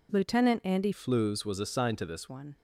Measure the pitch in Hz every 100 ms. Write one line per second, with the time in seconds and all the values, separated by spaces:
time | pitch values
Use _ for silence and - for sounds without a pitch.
0 | _ 202 190 240 247 233 185 190 202 -
1 | - 123 107 104 107 95 101 135 120 107
2 | 87 82 - 131 143 143